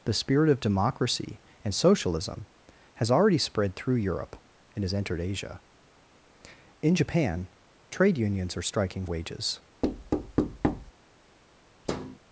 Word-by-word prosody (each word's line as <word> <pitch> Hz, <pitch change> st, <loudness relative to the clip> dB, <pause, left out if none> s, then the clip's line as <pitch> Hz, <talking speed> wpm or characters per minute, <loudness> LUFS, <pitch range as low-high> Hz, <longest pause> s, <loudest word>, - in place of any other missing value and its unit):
The 115 Hz, -, +1 dB
spirit 145 Hz, +8 st, +4 dB
of 140 Hz, -4 st, +5 dB
democracy 100 Hz, -5 st, 0 dB, 0.2 s
and 100 Hz, -, -4 dB
socialism 100 Hz, -, +2 dB, 0.5 s
has 120 Hz, +1 st, 0 dB
already 185 Hz, +2 st, +6 dB
spread 100 Hz, -7 st, 0 dB
through 130 Hz, -1 st, -1 dB
Europe 100 Hz, -5 st, -3 dB, 0.4 s
and 105 Hz, -, -4 dB
has 95 Hz, +1 st, -2 dB
entered 100 Hz, -4 st, -3 dB
Asia. 95 Hz, +3 st, -6 dB, 1.2 s
In 155 Hz, +4 st, +5 dB
Japan, 145 Hz, -, 0 dB, 0.4 s
trade 190 Hz, 0 st, +5 dB
unions 100 Hz, -5 st, -2 dB
are 85 Hz, -, -5 dB
striking 95 Hz, -1 st, -2 dB
wages. 85 Hz, -1 st, -4 dB
100 Hz, 105 wpm, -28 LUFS, 95-145 Hz, 1.2 s, already